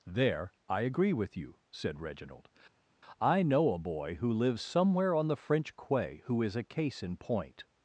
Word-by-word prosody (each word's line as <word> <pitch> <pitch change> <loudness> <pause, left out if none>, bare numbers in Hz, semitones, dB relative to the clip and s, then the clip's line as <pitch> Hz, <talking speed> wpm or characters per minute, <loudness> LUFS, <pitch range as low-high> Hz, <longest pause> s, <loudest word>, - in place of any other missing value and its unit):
"There 95 -2 +1 0.2
I 95 - 0
agree 175 +11 +2
with 105 - -3
you," - - -10
said - - -6
Reginald. - - -12 0.7
"I 185 +4 +5
know 150 -1 +5
a 90 - -3
boy 80 - -5
who 120 0 -1
lives 115 0 +2
somewhere 185 - +3
on 155 0 +2
the 150 - +1
French 150 +1 -1
Quay 135 -4 -2
who 120 -2 +1
is 110 +1 -2
a 120 - -2
case 150 -7 -4
in 90 -1 -6
point. - - -5
130 Hz, 185 wpm, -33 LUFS, 115-160 Hz, 0.7 s, I